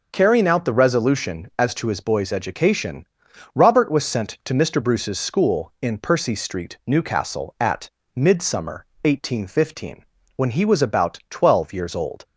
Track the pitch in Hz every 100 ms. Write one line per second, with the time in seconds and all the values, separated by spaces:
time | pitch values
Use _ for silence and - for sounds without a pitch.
0 | _ - 190 240 185 170 170 113 131 123
1 | 117 139 - 82 95 - 123 - 113 95
2 | - 110 98 98 92 - 170 220 95 69
3 | - _ _ - - 127 190 240 233 151
4 | - 120 107 - - 131 160 151 120 117
5 | - 95 - - 143 82 - _ 123 107
6 | - 170 - 107 - 95 85 - - 147
7 | 160 82 - - 69 _ 113 - - _
8 | _ - 156 180 - 101 80 78 _ _
9 | 151 139 - 117 98 - 156 - 95 -
10 | _ _ _ - 131 120 208 180 127 104
11 | 87 - _ - 175 104 80 92 87 90
12 | 73 - -